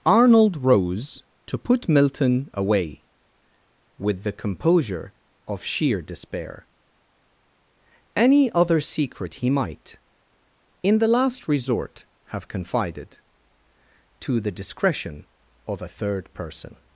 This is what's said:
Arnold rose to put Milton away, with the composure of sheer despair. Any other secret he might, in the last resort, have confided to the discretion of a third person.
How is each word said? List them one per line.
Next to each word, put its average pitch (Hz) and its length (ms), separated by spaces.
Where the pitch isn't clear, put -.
Arnold 214 600
rose 104 580
to - 140
put 247 280
Milton 139 680
away, 98 480
with 98 240
the 107 80
composure 101 840
of 101 160
sheer 117 380
despair. - 640
Any 269 360
other 165 300
secret - 540
he 123 160
might, 110 480
in 208 160
the 220 100
last 247 400
resort, 127 580
have - 180
confided 90 720
to 123 180
the 104 120
discretion 92 760
of 98 160
a 90 40
third 101 460
person. - 440